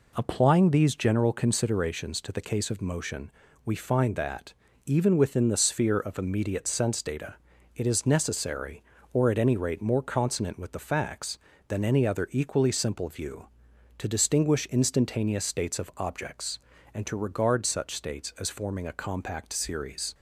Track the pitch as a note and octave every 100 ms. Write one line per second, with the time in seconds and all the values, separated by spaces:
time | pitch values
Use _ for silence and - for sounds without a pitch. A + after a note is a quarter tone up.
0 | _ - - - C3 E3 F#3 D3 D3+ -
1 | A#2 A2+ A#2 - A#2+ A2+ A2 G#2 E2 E2
2 | D#2+ E2 - - - G#2+ - G#2 F#2 F2
3 | - C#2 D2+ _ _ _ - G#2+ - C3
4 | B2 E2 C#2+ C2+ - _ _ _ - D3
5 | F#3+ E3+ C3+ B2+ A#2+ G2+ - - A2+ G#2
6 | G2+ G2 F#2 G2+ G#2 F#2 - - A#2 A2+
7 | - D2+ - - _ _ _ - A#2+ A#2
8 | B2+ D3+ - - E2+ C#2 C#2 D#2 _ -
9 | - B2 B2 G#2+ A#2+ A2 F2 D#2+ G#2+ B2+
10 | C3+ C3 B2 - G2 E2+ F2+ - - D3+
11 | B2 - - - _ _ _ G2 G#2+ C3+
12 | A#2 F#2+ E2+ B2+ C#3+ C#3 C3 - A2+ F#2+
13 | E2+ - D2 - - _ - _ - -
14 | G#2+ G#2+ - D3+ D3+ D3 - A#2+ B2 C3+
15 | A#2+ A#2 G#2+ G#2 - - F2 - G2 -
16 | F#2 - - - - - _ - - G#2+
17 | G#2 G#2+ G2+ F#2+ A2+ A#2+ G#2 F#2 - -
18 | - C#2+ - - F#2+ - G2+ G2 E2+ -
19 | - F#2 - D#2+ - - - E2 C2+ -
20 | - -